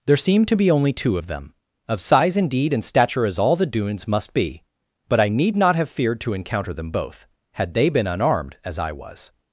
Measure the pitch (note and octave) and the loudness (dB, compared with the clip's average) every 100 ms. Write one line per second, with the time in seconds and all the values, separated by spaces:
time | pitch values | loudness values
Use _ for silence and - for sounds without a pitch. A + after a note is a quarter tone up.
0 | - C#3+ - G3+ A3 G#3+ G3 D3 C#3+ C3+ | 2 2 4 4 4 2 4 4 2 0
1 | C3 F#2 E2 D2+ D2 _ _ _ - G#2+ | -2 -2 -4 -10 -10 _ _ _ -8 -4
2 | - C3+ F3 F#3 F3 B2+ D3 B2+ - C3+ | 4 4 4 0 0 0 0 -2 0 2
3 | B2 - A2 F2+ G#2+ E3+ F3 A2+ G2+ G#2 | 2 2 -2 0 0 0 0 -2 -2 -4
4 | - G#2 - B2+ E2+ C2 _ _ _ _ | -2 -4 -2 -2 -2 -6 _ _ _ _
5 | _ A#2 G#2 A2 F#3+ G3+ F#3 E3 D#3 - | _ 2 2 2 0 2 2 2 -4 -2
6 | A#2 A#2 - F#2+ - G#2 F#2+ D#2 E2 F2 | -2 -2 -4 -6 -4 -6 -4 -8 -4 -4
7 | C2+ - _ _ _ - F2+ E2+ D#3 C#3 | -6 -12 _ _ _ -6 -4 0 2 2
8 | G2 F2+ C3 G#2 C#2 - F#2 E2+ D#2+ C#2+ | -2 0 0 0 -4 -12 -8 -6 -6 -8
9 | - - - _ _ | -12 -12 -12 _ _